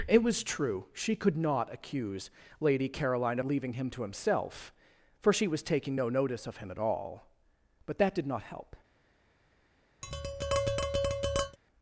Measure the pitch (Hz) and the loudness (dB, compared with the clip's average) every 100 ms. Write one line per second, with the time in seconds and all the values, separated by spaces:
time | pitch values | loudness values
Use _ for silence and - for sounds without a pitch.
0 | - 226 233 - - - 139 95 - - | 6 6 6 0 -4 -2 0 0 -6 -6
1 | - 214 202 156 160 135 107 - - 143 | -2 2 2 2 0 0 -2 -6 -6 -4
2 | 107 95 - - - - 156 135 135 - | -2 -6 -10 -18 -20 0 2 4 2 0
3 | 135 123 120 120 135 143 127 120 131 127 | 2 2 2 0 0 0 0 -4 -4 -4
4 | 104 98 220 160 92 - - _ _ _ | -6 -2 2 2 0 -8 -18 _ _ _
5 | _ _ 214 202 208 151 - 151 139 135 | _ _ 4 4 2 0 0 0 0 -2
6 | 120 131 135 120 - - 101 92 110 90 | 2 2 2 -2 -8 -10 -10 -2 0 0
7 | 95 87 - _ _ _ _ _ - - | -4 -12 -18 _ _ _ _ _ -10 2
8 | 196 185 139 117 - - - - _ _ | 2 2 -2 -4 -6 -14 -14 -20 _ _
9 | _ _ _ _ _ _ _ _ _ _ | _ _ _ _ _ _ _ _ _ _
10 | - - - - - - - - - - | -12 -10 -8 -6 0 2 2 0 0 0
11 | 554 - 554 554 554 - _ _ | 0 0 0 0 -2 -8 _ _